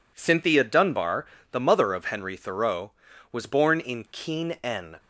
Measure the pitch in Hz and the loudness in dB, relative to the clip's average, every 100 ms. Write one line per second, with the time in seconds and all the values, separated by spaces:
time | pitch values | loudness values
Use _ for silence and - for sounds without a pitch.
0 | _ - - 165 165 147 113 151 190 104 | _ -6 0 2 4 4 4 4 2 0
1 | 85 107 - - _ 127 131 208 107 92 | -2 -4 -6 -20 _ -2 2 4 4 0
2 | - 107 95 95 - 95 113 87 101 _ | -4 -6 -8 -10 -8 -2 -2 -2 -8 _
3 | _ - - 120 110 139 151 160 127 120 | _ -20 -10 -10 -2 2 4 2 -2 -8
4 | 107 - - 160 165 - 127 107 85 82 | -10 -12 -6 -4 -4 -6 -6 -6 -8 -18